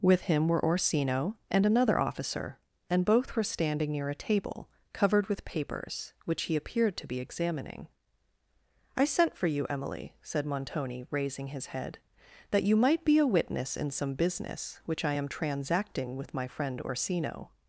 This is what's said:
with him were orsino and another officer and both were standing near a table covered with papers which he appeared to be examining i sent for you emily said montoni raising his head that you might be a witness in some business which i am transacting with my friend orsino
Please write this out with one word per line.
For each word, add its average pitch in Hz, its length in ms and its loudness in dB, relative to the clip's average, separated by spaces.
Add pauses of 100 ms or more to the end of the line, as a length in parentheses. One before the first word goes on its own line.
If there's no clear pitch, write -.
with 185 220 6
him 156 240 4
were 165 160 2
orsino 147 720 0 (140)
and 196 140 4
another 226 340 4
officer - 580 -4 (320)
and 180 160 4
both 233 300 2
were 220 80 0
standing 151 480 -2
near 143 180 -2
a 143 60 -4
table - 520 -2 (260)
covered 202 340 2
with - 180 -4
papers - 680 -6 (120)
which - 180 -2
he 160 120 -2
appeared 214 420 0
to - 100 -10
be 127 120 -4
examining 160 680 -4 (1080)
i 269 80 4
sent 330 320 2
for - 80 -2
you 143 240 0
emily - 540 -4
said 147 240 -2
montoni 135 640 -4
raising 139 360 -4
his 135 200 -8
head - 320 -8 (500)
that 202 140 2
you 208 120 4
might 262 300 4
be 302 140 6
a 302 80 6
witness 135 500 0
in 143 140 -2
some 139 240 -4
business - 680 -4
which 160 200 -4
i 147 80 0
am 143 160 -2
transacting 139 880 -2
with 131 180 -8
my 127 140 -4
friend 131 320 -4
orsino - 680 -4 (200)